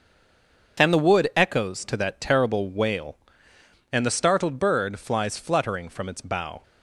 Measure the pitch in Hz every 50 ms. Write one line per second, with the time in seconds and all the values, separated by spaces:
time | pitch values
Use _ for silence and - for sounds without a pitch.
0 | _ _ _ _ _ _ _ _ _ _ _ _ _ _ _ - 151 165 175 160
1 | 151 170 202 196 151 - _ 160 185 - - 135 104 95 92 - - - - 101
2 | 98 95 - _ - - 139 135 127 113 110 104 101 95 92 101 110 110 104 90
3 | 76 73 - _ _ _ _ _ _ _ _ _ _ _ _ _ _ _ - 120
4 | 120 120 - - - 170 190 190 185 160 135 127 190 202 175 120 98 101 101 -
5 | - - 120 110 104 107 - - - - 165 160 - 117 98 90 85 82 - -
6 | 98 95 90 - - 90 95 90 85 76 - - _ _ _ _